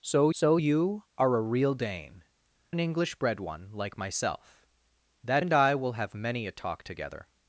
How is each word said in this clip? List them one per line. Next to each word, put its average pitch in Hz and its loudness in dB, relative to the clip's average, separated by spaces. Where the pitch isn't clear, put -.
"So 147 4
so 160 4
you 170 2
are 131 4
a 113 2
real 127 2
Dane 92 -6
an 170 -4
English 165 -2
bred 110 -2
one 87 -10
like 101 -8
myself. - -6
That 135 2
and 175 0
I 139 6
will 131 -2
have 113 -6
many 113 -6
a 92 -8
talk 85 -8
together. 73 -10